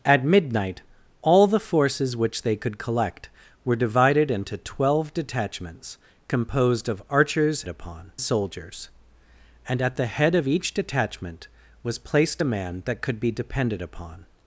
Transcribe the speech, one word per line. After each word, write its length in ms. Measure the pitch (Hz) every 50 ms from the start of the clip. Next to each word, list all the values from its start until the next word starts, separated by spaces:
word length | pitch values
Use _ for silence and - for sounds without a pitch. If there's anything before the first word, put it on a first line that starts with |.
| _
At 220 | 143 143 135 127
midnight 560 | 147 185 202 165 135 113 107 98 95 90 - - - - - _ _ _ _
all 260 | - 156 170 190 202
the 120 | 202 214 208
forces 560 | - - - 160 139 139 - - 139 131 123
which 240 | 117 113 113 - -
they 140 | - 120 107
could 220 | 101 - 123 104
collect 520 | - - 123 117 117 113 117 - - - - _ - - - _ _ _
were 120 | 127 120
divided 560 | 113 123 110 104 127 127 135 143 147 151 139
into 260 | 117 98 98 - 110
twelve 560 | - _ - - - 135 135 147 156 160 147 _
detachments, 840 | 175 147 - - 127 107 98 - - 90 85 80 - - - - _ _ _ _ _ _
composed 640 | - - 123 113 - - 139 127 123 123 110 - 123
of 140 | 107 95 - -
archers 540 | 143 139 147 - - 160 151 151 156 143 -
upon 440 | 90 85 - - 87 82 80 85 90 - -
soldiers, 680 | - - 127 107 101 92 - 87 78 78 - - - - - - - - _ _ _ _ - - - - - - _
and 140 | - 127 123
at 160 | 127 127 127
the 100 | - 131
head 280 | 113 - - 151 165 170
of 120 | 175 139
each 260 | 135 147 180 - - -
detachment 760 | 202 185 - 135 135 110 104 - - 95 85 85 - - - _ - - - - _ -
was 160 | 120 113 -
placed 440 | - - - 147 156 156 - -
a 40 | 165
man 360 | 135 113 101 92 90 87 92 -
that 160 | 127 117 -
could 180 | - - 123 107
be 120 | 117 117
depended 500 | 107 - 117 - - 139 131 117 107 85
upon. 440 | 87 85 - - 90 85 85 90 90 _ _ _ _